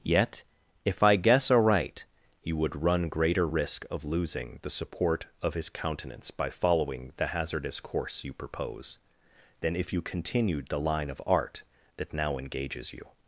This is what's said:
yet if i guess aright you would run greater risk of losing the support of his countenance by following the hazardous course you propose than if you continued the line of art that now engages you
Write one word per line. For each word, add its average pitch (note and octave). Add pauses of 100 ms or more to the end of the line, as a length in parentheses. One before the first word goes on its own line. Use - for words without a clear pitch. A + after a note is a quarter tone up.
yet F2+ (400)
if -
i G#2
guess A2+
aright A2 (380)
you E2
would D2+
run F2
greater E2
risk D2+
of D2+
losing D2
the -
support - (160)
of E2
his E2
countenance -
by C#2+
following C#2
the D#2
hazardous D#2
course -
you C2+
propose - (600)
than E2
if F2
you F2+
continued E2+
the D2+
line D2+
of -
art E2+ (340)
that -
now D2+
engages C2+
you - (180)